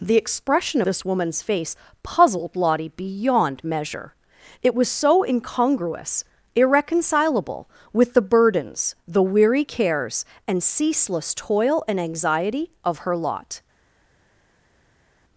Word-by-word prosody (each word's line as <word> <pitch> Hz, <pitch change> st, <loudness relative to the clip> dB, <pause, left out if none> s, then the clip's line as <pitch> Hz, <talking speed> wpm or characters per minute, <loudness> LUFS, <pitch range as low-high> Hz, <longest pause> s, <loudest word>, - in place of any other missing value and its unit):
The 225 Hz, +1 st, +3 dB
expression 275 Hz, +4 st, 0 dB
this 190 Hz, -1 st, -2 dB
woman's 180 Hz, -4 st, -2 dB
face 180 Hz, -8 st, -3 dB, 0.3 s
puzzled 185 Hz, -, +2 dB
Lottie 160 Hz, -2 st, 0 dB
beyond 190 Hz, -, -1 dB
measure. 155 Hz, -2 st, -6 dB, 0.5 s
It 250 Hz, -1 st, +4 dB
was 250 Hz, 0 st, +2 dB
so 310 Hz, +6 st, +4 dB
incongruous, 245 Hz, -, -2 dB, 0.3 s
irreconcilable 295 Hz, +4 st, +2 dB, 0.2 s
with 240 Hz, +2 st, +3 dB
the 245 Hz, -, +6 dB
burdens, 230 Hz, 0 st, +2 dB
the 185 Hz, +3 st, +2 dB
weary 215 Hz, +9 st, +4 dB
cares, -, -, -2 dB, 0.2 s
and 180 Hz, -4 st, -1 dB
ceaseless 215 Hz, -, 0 dB
toil 240 Hz, +9 st, 0 dB
and 200 Hz, -4 st, -1 dB
anxiety 170 Hz, -, -2 dB, 0.2 s
of 175 Hz, -3 st, -2 dB
her 175 Hz, -1 st, -3 dB
lot. 155 Hz, -3 st, -6 dB
210 Hz, 110 wpm, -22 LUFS, 170-265 Hz, 0.5 s, the